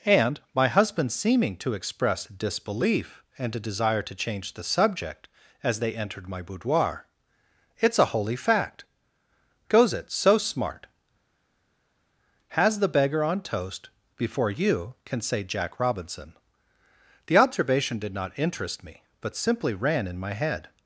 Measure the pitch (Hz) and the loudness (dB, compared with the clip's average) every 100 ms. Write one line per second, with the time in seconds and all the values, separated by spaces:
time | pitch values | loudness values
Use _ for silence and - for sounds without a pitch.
0 | 208 196 117 147 _ 139 131 180 214 - | 6 4 4 -2 _ 2 4 4 4 0
1 | 127 - 214 254 139 90 135 101 - - | -2 0 2 2 2 -2 -4 -4 -6 -2
2 | 117 92 - 98 104 - - 104 190 190 | 0 0 -6 -6 -4 -4 -6 -2 0 0
3 | - - _ - 120 113 107 101 110 110 | -4 -16 _ -8 -6 -4 -6 0 2 2
4 | - 98 - 104 - - - - 214 90 | -4 -6 -6 -6 -8 -10 -4 2 2 0
5 | 82 - - _ _ _ 127 110 113 113 | -8 -10 -20 _ _ _ -2 0 -2 -2
6 | 104 - 92 92 87 92 117 160 104 73 | -6 -8 -8 -8 -8 -8 0 2 0 -4
7 | - _ _ _ _ _ _ _ 226 220 | -16 _ _ _ _ _ _ _ 2 4
8 | 160 113 104 123 - 214 101 - - _ | 2 2 -2 -2 0 0 0 -10 -20 _
9 | _ _ _ _ _ _ _ 214 233 104 | _ _ _ _ _ _ _ 4 6 0
10 | - - 190 220 - 139 90 - - _ | -6 2 4 4 2 -4 -4 -6 -20 _
11 | _ _ _ _ _ _ _ _ _ _ | _ _ _ _ _ _ _ _ _ _
12 | _ _ _ _ _ - 196 208 196 147 | _ _ _ _ _ 2 2 2 2 2
13 | 139 156 151 190 - 101 92 - - _ | 2 0 0 -2 -4 -6 -6 -10 -16 _
14 | _ _ 113 - 110 107 202 113 90 - | _ _ -4 0 0 2 0 0 -4 -14
15 | - 123 - 113 92 101 87 - 123 107 | -8 -6 -2 -4 -4 -4 -6 -2 -2 -2
16 | 82 - 76 _ _ _ _ _ _ _ | -8 -14 -14 _ _ _ _ _ _ _
17 | _ _ - 170 233 - 131 135 - 113 | _ _ 4 6 6 2 2 2 0 -4
18 | 104 98 92 - 160 - 90 - 82 - | -4 -4 -6 -2 -2 -2 -6 -8 -14 -20
19 | _ _ 107 - - 233 147 98 127 156 | _ _ -8 -2 -2 0 -2 0 0 0
20 | 95 90 95 101 156 87 - _ | -2 -4 -6 -4 -4 -4 -10 _